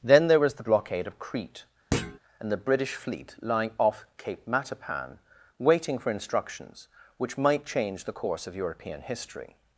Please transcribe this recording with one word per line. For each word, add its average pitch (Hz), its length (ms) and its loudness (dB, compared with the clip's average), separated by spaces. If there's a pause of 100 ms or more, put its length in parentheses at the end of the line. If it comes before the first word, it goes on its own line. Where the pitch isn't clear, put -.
Then 143 240 8
there 160 120 8
was 143 160 2
the 120 80 -14
blockade 104 420 2
of 92 140 -12
Crete, - 460 -8 (760)
and 107 100 -4
the 104 60 2
British 131 380 0
fleet - 480 -10
lying 110 340 0
off 110 300 0 (100)
Cape - 300 -10
Matapan, 80 720 -4 (400)
waiting 143 400 2
for 120 140 -2
instructions - 760 -6 (300)
which 123 220 -6
might 143 260 2
change 101 400 -4
the - 80 -8
course 87 340 -6
of 90 80 -12
European 85 460 -6
history. - 580 -12 (180)